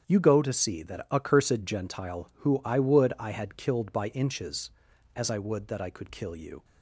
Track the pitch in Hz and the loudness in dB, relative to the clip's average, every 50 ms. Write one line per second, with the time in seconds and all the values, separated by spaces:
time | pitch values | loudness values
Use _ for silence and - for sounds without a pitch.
0 | _ - 180 202 170 160 143 147 147 139 123 - - 117 90 80 80 - 90 87 | _ 4 2 6 8 8 6 8 4 2 -2 -2 -2 -4 -4 -6 -10 -12 -12 -12
1 | - _ 139 139 135 - 147 143 135 - 135 110 95 90 107 98 92 92 - - | -6 _ -2 -2 2 6 4 4 6 4 -2 -2 -2 -4 -4 -4 -4 -8 -8 -10
2 | 95 87 87 87 85 - _ _ - 143 139 127 - 113 120 135 135 131 143 143 | -8 -8 -8 -8 -10 -12 _ _ 0 0 0 0 0 0 0 0 2 6 6 6
3 | 131 123 - - 120 110 101 - 104 95 - - - - 127 120 110 98 - 110 | 6 4 0 -4 -8 -8 -6 -6 -8 -10 -12 -6 -4 -2 -2 -2 -4 -4 -4 -4
4 | 104 110 - 131 131 139 - - 101 78 - - - - _ _ _ _ _ _ | -4 -4 -4 -2 -2 -2 -4 -6 -10 -8 -8 -10 -12 -12 _ _ _ _ _ _
5 | _ _ _ - 117 - 113 104 98 107 110 104 101 - 110 98 95 90 - - | _ _ _ -6 -4 -4 -4 -4 -4 -4 -6 -6 -4 -8 -8 -6 -6 -10 -10 -12
6 | 92 - - - 117 90 82 80 78 78 73 71 _ _ _ _ | -16 -14 -12 -10 -10 -10 -10 -10 -12 -14 -16 -16 _ _ _ _